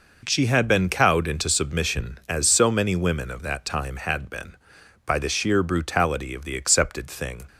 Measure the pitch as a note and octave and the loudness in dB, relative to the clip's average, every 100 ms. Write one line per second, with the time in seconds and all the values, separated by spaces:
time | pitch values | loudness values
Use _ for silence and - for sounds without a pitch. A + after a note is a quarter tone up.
0 | _ _ - - B2 C3 A#2 G2+ F#2 - | _ _ -4 0 2 2 4 2 2 4
1 | A#2 E2 E2 D2+ - - C#2+ D#2+ D#2 - | 4 4 0 -2 -2 0 0 -2 -2 -2
2 | A#1+ B1+ - E2 - - A#2 A2 G#2 F2 | -6 -10 -6 0 2 4 4 4 2 2
3 | F2 D#2 B1 A#1+ D2+ C#2 - D2+ C#2 C2 | 0 0 -6 -8 -6 -6 -4 -6 -6 -6
4 | - D2+ C2 - - - _ - - _ | -4 -6 -6 -12 -14 -20 _ -20 -20 _
5 | - D2 C#2+ - G#2+ G2+ F2 F2 E2 F2 | -2 -2 0 -2 2 2 2 -2 0 0
6 | E2+ C2+ C2 C2 C#2 C2 C2+ - D#2 - | 0 0 -6 -10 -8 -6 2 4 2 -2
7 | C2+ - C2 A#1+ B1 | -12 -8 -8 -10 -16